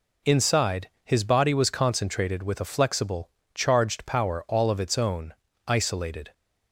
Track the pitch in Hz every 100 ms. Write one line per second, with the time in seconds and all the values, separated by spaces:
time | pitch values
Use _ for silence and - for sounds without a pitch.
0 | _ _ - 143 - 160 113 92 92 _
1 | - 123 104 123 143 139 127 - 127 113
2 | 98 - 92 92 98 98 101 - 135 -
3 | 101 90 82 _ _ - - 123 113 -
4 | - 127 104 85 - 110 113 98 92 -
5 | 113 87 80 - _ _ - 120 - 92
6 | 85 80 73 _ _ _ _